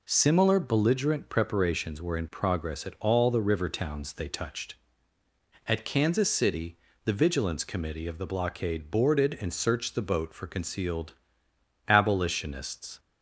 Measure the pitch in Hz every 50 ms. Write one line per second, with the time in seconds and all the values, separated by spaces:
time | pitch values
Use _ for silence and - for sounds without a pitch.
0 | _ - - - - 147 160 180 190 190 196 196 147 120 120 107 104 113 131 127
1 | 135 147 156 143 - - - 117 107 - - 101 92 87 82 - - 82 78 73
2 | 85 87 85 82 82 80 - - - 95 90 85 80 82 76 - - 95 - _
3 | - 107 117 120 120 123 120 117 104 101 104 85 90 80 - - 92 78 76 73
4 | 73 - - - 78 71 - - 82 76 - - - - - _ _ _ _ _
5 | _ _ _ _ _ _ _ _ _ _ _ - _ - 110 113 - - - 143
6 | 147 160 170 214 202 - - - 127 104 85 82 82 82 82 _ _ _ _ _
7 | _ 117 104 101 151 175 170 147 110 90 80 71 - - - 92 80 78 76 80
8 | 82 85 82 80 92 82 95 92 90 87 - - 95 87 82 80 76 76 - 110
9 | 123 147 156 143 135 143 160 - - 87 - - - 117 120 120 - - - 120
10 | 101 90 95 82 82 - - - - 85 - 95 87 - - - 92 87 85 82
11 | 80 - - _ _ _ _ _ _ _ _ _ _ _ _ _ _ - 107 104
12 | 101 107 101 92 90 85 - - - 80 69 67 80 - - - - - - -
13 | _ _ _ _